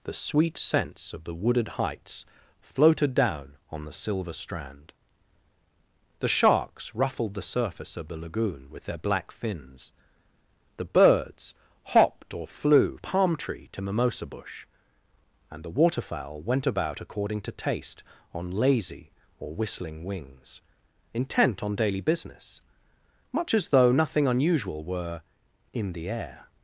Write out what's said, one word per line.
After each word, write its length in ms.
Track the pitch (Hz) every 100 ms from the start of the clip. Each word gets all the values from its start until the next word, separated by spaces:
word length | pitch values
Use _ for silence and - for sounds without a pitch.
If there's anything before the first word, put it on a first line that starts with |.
The 100 | -
sweet 440 | - - 147 165 -
scents 560 | - 139 85 - -
of 120 | 80
the 80 | 82
wooded 340 | 85 107 120 110
heights 560 | - 95 71 - - - - _ _
floated 540 | - - 156 156 147
down 400 | 131 117 76 71 71 _
on 160 | 76
the 80 | 76
silver 400 | - - 98 87
strand; 600 | 80 - 85 69 69 76 _ _ _ _ _ _ _ _ _ _ _ _ _
the 60 | 123
sharks 680 | - 226 113 - - -
ruffled 400 | 104 135 - 110
the 60 | 101
surface 520 | - 123 113 - - -
of 100 | 78
the 100 | 82
lagoon 500 | 82 107 110 69 67
with 140 | 76
their 120 | - 85
black 340 | 101 95 -
fins, 600 | - 113 87 65 65 - _ _ _ _ _ _ _ _ -
the 80 |
birds 680 | 92 180 190 101 67 - - - _ _
hopped 500 | - 233 - - -
or 140 | 90 80
flew 500 | - 147 143 95 65
palm 360 | - 190 185
tree 340 | 165 - 67 -
to 80 | -
mimosa 460 | 98 107 123 - 73
bush, 380 | 69 - - - _ _ _ _ _ _ _ _
and 140 | 78
the 120 | 82 101
waterfowl 640 | 165 - - 76 69 76
went 260 | 87 131 135
about 340 | 98 78 -
according 400 | - - 101 107
to 100 | 107
taste 540 | - 147 101 - - - - _
on 200 | 85 90
lazy 580 | 95 131 131 92 73 76 _ _ _
or 160 | 73 82
whistling 480 | 110 - 85 80
wings, 560 | 87 95 67 65 - - _ _ _ _ _
intent 520 | 117 135 - 185 101
on 100 | 104
daily 260 | 104 107 98
business, 600 | 92 170 - - - - _ _ _ _ _ _ _
much 200 | 269 339
as 160 | 220 -
though 220 | 135 123
nothing 380 | 135 156 151 139
unusual 560 | 123 160 160 101 78
were 380 | 78 90 85 85 _ _ _ _ _
"in 180 | 120 101
the 180 | 85 85
air." 380 | 113 73 67 - _